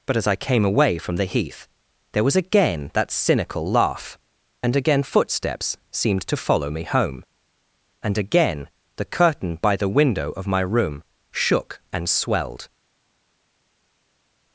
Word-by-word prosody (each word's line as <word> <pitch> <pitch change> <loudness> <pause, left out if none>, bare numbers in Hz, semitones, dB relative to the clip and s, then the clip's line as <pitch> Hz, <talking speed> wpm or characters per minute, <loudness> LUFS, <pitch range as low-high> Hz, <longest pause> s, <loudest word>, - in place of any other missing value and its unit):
But 135 -3 0
as 110 - -1
I 100 - +3
came 120 0 +1
away 95 -3 +3
from 85 - -5
the 100 - +1
heath, 90 - -4 0.5
there 105 - +2
was 135 - +3
again 185 - +2
that - - 0
cynical - - 0
laugh, - - 0 0.5
and 120 +1 +1
again 140 0 +3
footsteps - - 0
seemed 95 -1 0
to - - -1
follow 75 -1 0
me 80 +2 -5
home, 65 -5 -1 0.8
and 105 0 -1
again 100 - +1 0.3
the - - -3
curtain 145 - +1
by 105 -2 +3
the 100 0 -1
window 135 -1 +2
of 95 +1 -9
my 95 -1 +1
room 95 -7 -1 0.3
shook - - 0
and 85 +1 -2
swelled. - - 0
100 Hz, 145 wpm, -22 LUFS, 85-135 Hz, 0.8 s, I